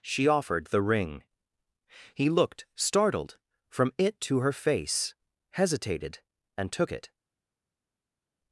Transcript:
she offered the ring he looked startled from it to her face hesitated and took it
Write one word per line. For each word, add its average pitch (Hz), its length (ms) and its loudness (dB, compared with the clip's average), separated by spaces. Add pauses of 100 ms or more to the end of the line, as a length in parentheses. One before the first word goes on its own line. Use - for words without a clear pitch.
she - 260 0
offered 131 400 2
the 101 140 2
ring 98 420 0 (920)
he 143 140 2
looked 165 360 0 (100)
startled 165 640 0 (320)
from 131 280 0
it 196 240 0
to 135 180 0
her 135 120 0
face - 640 -2 (380)
hesitated 104 680 -2 (380)
and 95 140 -4
took - 200 -2
it - 200 -12 (1400)